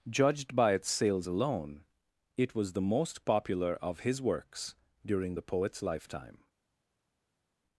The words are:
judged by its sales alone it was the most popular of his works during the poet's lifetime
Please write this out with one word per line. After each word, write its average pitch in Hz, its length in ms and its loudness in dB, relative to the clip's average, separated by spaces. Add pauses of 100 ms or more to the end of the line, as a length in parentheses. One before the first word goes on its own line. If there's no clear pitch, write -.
judged 135 460 2
by 117 180 6
its 95 160 0
sales 98 380 2
alone 90 580 -2 (540)
it 127 180 0
was 101 160 0
the 95 160 0
most 135 380 -2
popular 90 500 2
of 87 240 -6
his 131 220 -2
works - 520 -4 (320)
during 92 300 -2
the 85 80 -4
poet's 98 400 -2
lifetime 78 640 -8 (1400)